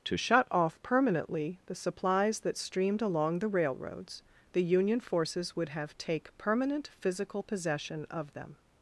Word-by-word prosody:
To -, -, 0 dB
shut 245 Hz, +2 st, +6 dB
off 165 Hz, -2 st, +2 dB
permanently 180 Hz, -, +1 dB
the 190 Hz, -, -7 dB
supplies 190 Hz, +4 st, +1 dB
that -, -, -2 dB
streamed 195 Hz, +3 st, 0 dB
along 170 Hz, -5 st, +1 dB
the 215 Hz, -, 0 dB
railroads, 170 Hz, -10 st, -2 dB, 0.3 s
the 180 Hz, -, +3 dB
Union 190 Hz, +7 st, +3 dB
forces 175 Hz, -2 st, -2 dB
would 165 Hz, -1 st, -1 dB
have 150 Hz, -1 st, -7 dB
take 160 Hz, -3 st, -5 dB
permanent 265 Hz, +7 st, 0 dB
physical 200 Hz, +1 st, -4 dB
possession 160 Hz, -7 st, -3 dB
of 155 Hz, -4 st, -7 dB
them. -, -, -13 dB
185 Hz, 150 wpm, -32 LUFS, 165-210 Hz, 0.3 s, shut